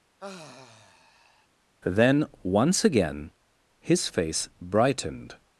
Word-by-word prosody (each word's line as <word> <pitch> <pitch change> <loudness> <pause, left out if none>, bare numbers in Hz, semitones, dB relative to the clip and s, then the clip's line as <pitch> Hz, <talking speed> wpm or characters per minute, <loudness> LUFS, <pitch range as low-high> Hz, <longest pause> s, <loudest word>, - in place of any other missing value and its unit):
Then, 125 - +3 0.2
once 130 - +2
again, 75 - 0 0.5
his 175 +3 +1
face 80 -1 -3
brightened. 90 - -2
105 Hz, 65 wpm, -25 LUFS, -, 0.5 s, Then